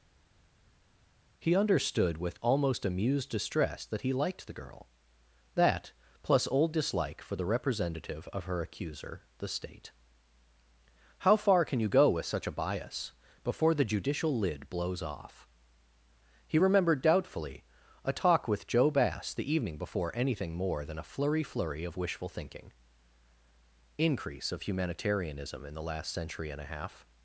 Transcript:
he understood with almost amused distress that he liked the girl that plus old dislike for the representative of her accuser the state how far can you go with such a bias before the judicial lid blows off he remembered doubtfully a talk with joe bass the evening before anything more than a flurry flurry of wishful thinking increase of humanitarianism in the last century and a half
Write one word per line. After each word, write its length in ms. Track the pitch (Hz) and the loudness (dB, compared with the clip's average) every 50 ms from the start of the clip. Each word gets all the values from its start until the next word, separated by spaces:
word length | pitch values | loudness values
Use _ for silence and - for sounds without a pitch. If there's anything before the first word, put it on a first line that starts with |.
| _ _ _ _ _ _ _ _ _ _ _ _ _ _ _ _ _ _ _ _ _ _ _ _ _ _ _ _ | _ _ _ _ _ _ _ _ _ _ _ _ _ _ _ _ _ _ _ _ _ _ _ _ _ _ _ _
he 160 | - 165 175 | 0 2 2
understood 640 | 190 214 208 196 139 - - - 113 98 85 82 | 4 4 4 4 4 2 0 2 2 2 2 2
with 220 | 78 90 85 - - | 0 -2 -4 -4 0
almost 440 | - 117 131 143 143 135 123 - - | 2 2 2 4 2 2 0 0 -2
amused 460 | 98 90 92 101 127 143 143 127 - | -2 0 2 2 2 2 0 -2 -2
distress 540 | - 104 - - - 156 147 - - - - | -4 -4 -4 -2 0 0 0 0 0 -8 -6
that 160 | - 113 104 | -6 -6 -2
he 120 | - 127 | -2 -2
liked 340 | 131 127 147 185 185 - - | 0 0 -2 -4 -4 -8 -12
the 60 | - | -12
girl 360 | 85 - 71 - - - - _ _ _ _ _ _ _ _ _ _ _ _ _ _ | -12 -12 -12 -14 -14 -18 -20 _ _ _ _ _ _ _ _ _ _ _ _ _ _
that 380 | 175 175 147 92 - - - _ _ _ _ _ _ | 4 4 4 4 0 -6 -12 _ _ _ _ _ _
plus 240 | - - 147 127 - | 0 2 2 4 4
old 260 | - 127 135 156 165 | 2 2 2 2 2
dislike 480 | 156 165 143 - - 90 76 71 76 - | 2 -2 -2 0 -2 -2 -2 -2 -6 -12
for 160 | - - 101 | -8 -6 -4
the 80 | 85 90 | -2 0
representative 800 | 92 110 123 - 143 117 104 95 87 80 80 - - 76 82 - - | 0 0 0 0 0 0 0 0 -2 -2 -4 -6 -6 -8 -8 -8 -8
of 120 | - 101 - | -8 -6 -4
her 160 | - 90 85 | -4 -4 -4
accuser 640 | 90 - - - 92 80 73 - - - - 87 _ _ _ _ | -4 -6 -6 -8 -8 -6 -6 -8 -10 -10 -10 -12 _ _ _ _
the 100 | 101 98 | -8 -8
state 420 | - - - 76 71 - - - _ _ _ _ _ _ _ _ _ _ _ _ _ _ _ _ _ _ _ _ _ _ _ - _ _ | -6 -8 -8 -10 -12 -16 -20 -20 _ _ _ _ _ _ _ _ _ _ _ _ _ _ _ _ _ _ _ _ _ _ _ -20 _ _
how 180 | - 185 214 | 6 6 6
far 280 | 214 - 208 190 180 160 | 6 6 6 6 6 6
can 140 | - 143 120 | 4 2 2
you 100 | 110 104 | 2 6
go 200 | - 131 147 131 | 6 8 8 8
with 160 | 87 82 - | 6 2 0
such 220 | - - 95 - | -2 -4 -2 -2
a 40 | 87 | -4
bias 640 | 78 - 82 90 101 92 - - - - - - _ _ _ _ _ _ | -4 -2 -2 -2 -2 -4 -6 -8 -10 -10 -12 -12 _ _ _ _ _ _
before 320 | _ 123 - - 160 160 165 | _ -6 -2 2 2 2 4
the 100 | 143 135 | 2 2
judicial 520 | 101 110 101 90 131 147 - - 160 139 | 2 2 0 0 0 -2 0 0 0 0
lid 320 | 117 104 87 76 69 - - | 2 0 0 -2 -4 -10 -6
blows 320 | - 87 87 90 92 87 | -4 -2 -2 -2 -2 -2
off 460 | 90 78 71 - - - - - - _ _ _ _ _ _ _ _ _ _ _ _ _ _ _ _ _ _ _ _ | -4 -6 -6 -8 -12 -16 -18 -20 -20 _ _ _ _ _ _ _ _ _ _ _ _ _ _ _ _ _ _ _ _
he 120 | _ - | _ 2
remembered 440 | 156 185 190 196 202 180 175 196 131 | 4 4 6 6 6 6 4 2 4
doubtfully 600 | - 156 165 190 185 - - 87 78 71 65 - _ _ _ _ _ _ - _ _ | 4 4 4 4 2 -2 -8 -6 -6 -6 -8 -12 _ _ _ _ _ _ -20 _ _
a 100 | 135 131 | -4 -4
talk 340 | - - 180 170 151 - | 2 4 4 4 4 2
with 200 | - 104 - - | 0 -2 -2 0
joe 220 | - - 120 131 156 | 0 2 4 4 4
bass 440 | 143 143 123 92 85 - - - - | 4 4 2 2 0 -4 -10 -8 -6
the 160 | - - 123 | -6 -2 -2
evening 260 | 156 160 123 90 76 | 0 0 0 -2 -4
before 380 | 76 87 - - 104 87 82 - | -6 -8 -4 -2 -2 -2 -2 -2
anything 400 | 120 127 139 113 - 98 82 82 | -2 0 0 0 -2 -4 -4 -2
more 300 | 87 92 95 82 73 76 | -2 -2 -2 -2 -2 -4
than 120 | 78 78 | -6 -6
a 60 | 80 - | -8 -8
flurry 400 | - - - 143 147 151 156 151 | -8 -6 -2 -2 0 0 -2 -4
flurry 400 | - - 127 92 80 71 76 85 | -4 -4 -2 -2 -2 -2 -4 -6
of 140 | 87 82 | -6 -4
wishful 320 | 92 90 87 - - 92 87 | -4 -4 -4 -4 -6 -8 -8
thinking 420 | - - 76 - - - - - _ _ _ _ _ _ _ _ _ _ _ _ _ _ _ _ _ _ _ _ _ _ _ _ _ | -6 -8 -8 -8 -12 -16 -16 -18 _ _ _ _ _ _ _ _ _ _ _ _ _ _ _ _ _ _ _ _ _ _ _ _ _
increase 540 | - 160 165 143 - - - 71 65 - - | 0 2 2 2 0 -2 -8 -8 -6 -6 -6
of 120 | 90 82 - | -6 -4 -4
humanitarianism 1000 | - 95 92 92 87 85 - - 104 104 101 90 78 73 71 69 69 - 65 69 | -2 -2 0 0 -2 -4 -2 0 0 0 0 0 -4 -6 -6 -8 -8 -8 -10 -10
in 80 | 71 76 | -10 -8
the 80 | 78 | -6
last 320 | 78 80 80 78 78 - - | -6 -4 -4 -6 -6 -6 -6
century 360 | 90 82 85 - - 80 76 | -6 -6 -6 -6 -8 -6 -6
and 120 | 71 71 | -6 -8
a 40 | 73 | -8
half 400 | 71 80 76 80 - - - - _ _ _ | -8 -8 -8 -8 -10 -10 -16 -20 _ _ _